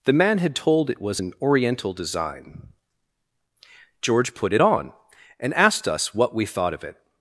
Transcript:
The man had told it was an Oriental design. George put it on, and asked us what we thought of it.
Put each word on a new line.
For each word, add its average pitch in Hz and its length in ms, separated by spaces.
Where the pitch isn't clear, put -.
The 135 80
man 190 260
had 170 160
told 156 340
it - 120
was 101 200
an 90 140
Oriental 123 500
design. 80 760
George 120 320
put 98 200
it 117 100
on, 170 320
and 131 160
asked 208 320
us - 260
what 113 220
we 110 100
thought 87 300
of - 80
it. 73 140